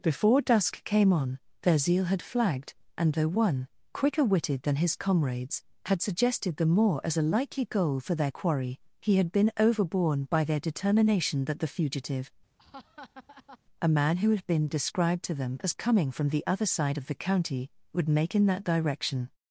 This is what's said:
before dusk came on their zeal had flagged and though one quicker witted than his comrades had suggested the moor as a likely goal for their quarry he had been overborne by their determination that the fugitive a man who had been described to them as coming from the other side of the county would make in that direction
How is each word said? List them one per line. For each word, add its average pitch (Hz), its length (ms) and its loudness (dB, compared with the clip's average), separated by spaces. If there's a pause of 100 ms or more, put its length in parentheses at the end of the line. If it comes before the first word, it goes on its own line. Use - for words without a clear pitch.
before 214 380 2
dusk - 420 0
came 202 300 4
on 131 240 0 (240)
their 165 160 4
zeal 175 280 2
had 180 180 -2
flagged 170 500 -2 (240)
and 160 160 2
though 156 140 0
one 165 400 0 (260)
quicker 285 320 0
witted 160 380 0
than 143 140 0
his 165 180 0
comrades 131 680 -2 (220)
had 185 160 0
suggested 196 560 -2
the 165 80 0
moor 175 380 2
as 165 140 -2
a 156 120 0
likely 247 360 -2
goal 156 340 0
for 170 160 -2
their 147 160 -2
quarry 131 480 -4 (200)
he 202 180 2
had 180 140 2
been 208 280 2
overborne 180 640 2
by 160 200 0
their 151 160 0
determination 202 840 0
that 147 140 -4
the 160 140 -4
fugitive 139 580 -4 (1500)
a 170 80 2
man 151 280 2
who 208 120 0
had 214 200 0
been 156 180 0
described 170 600 -2
to 175 80 -4
them 131 280 -4
as - 120 -4
coming 208 360 0
from 147 200 -2
the 147 140 0
other 196 220 -2
side 143 320 -2
of 139 80 -10
the - 80 -4
county 165 560 -2 (220)
would 156 160 -2
make 151 260 0
in 202 120 4
that 190 180 0
direction 143 680 -2 (220)